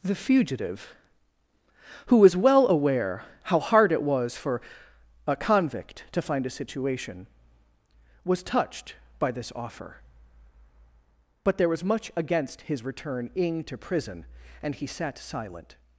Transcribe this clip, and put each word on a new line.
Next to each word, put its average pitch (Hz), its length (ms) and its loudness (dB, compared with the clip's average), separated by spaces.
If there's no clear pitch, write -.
The 190 120 -2
fugitive, 123 800 -2
who 247 100 8
was 196 180 10
well 262 320 6
aware 131 560 0
how 170 160 2
hard 214 320 4
it 156 100 0
was 131 340 -2
for. 123 240 -4
a 143 80 0
convict 175 760 -2
to 170 100 -2
find 135 240 -2
a 127 40 -4
situation, 127 800 -8
was 180 180 -2
touched - 540 -4
by 139 100 0
this 120 240 -10
offer, 113 460 -12
but 190 140 0
there 175 100 4
was 165 160 -2
much 214 320 -2
against 160 460 -2
his 135 220 -4
return 127 500 -8
ing 165 300 -2
to 135 120 -12
prison, 107 480 -6
and 147 140 -6
he 143 100 -8
sat 147 320 -8
silent. 98 580 -12